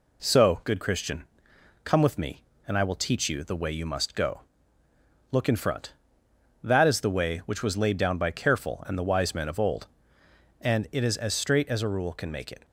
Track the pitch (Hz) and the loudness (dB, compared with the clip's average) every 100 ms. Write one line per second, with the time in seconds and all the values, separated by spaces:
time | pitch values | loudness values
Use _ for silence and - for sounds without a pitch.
0 | _ _ - 135 107 82 - 101 - 92 | _ _ 2 6 6 4 -2 -4 -2 -4
1 | - 78 - _ _ _ _ _ - 156 | -4 -10 -12 _ _ _ _ _ 0 4
2 | 147 - 71 - _ _ - 101 98 92 | 4 2 -6 -8 _ _ -4 0 0 -2
3 | - 123 - 73 - 87 82 80 82 71 | -2 -2 -2 -4 -4 -4 -2 -4 -4 -4
4 | - - 76 - - _ _ _ _ _ | -6 -2 -2 -2 -16 _ _ _ _ _
5 | _ _ _ 131 - 113 95 - - _ | _ _ _ 0 2 0 0 -4 -10 _
6 | _ _ _ _ _ _ 113 127 160 127 | _ _ _ _ _ _ 2 4 6 4
7 | 107 92 85 82 - 104 113 95 107 92 | 0 2 0 -2 -6 -2 -2 2 0 2
8 | 92 87 85 - 143 127 - - - 92 | 0 2 -2 0 0 0 -2 -8 -6 -4
9 | 92 95 90 85 76 80 104 60 - _ | 0 0 0 -2 -4 0 -2 -2 -10 _
10 | _ _ _ _ _ _ 123 113 101 143 | _ _ _ _ _ _ 0 0 0 -2
11 | 120 104 113 - - 143 143 117 110 98 | -2 -2 -4 -4 2 2 2 -2 -2 -2
12 | 87 - 82 76 64 - _ | -4 -6 -8 -8 -10 -16 _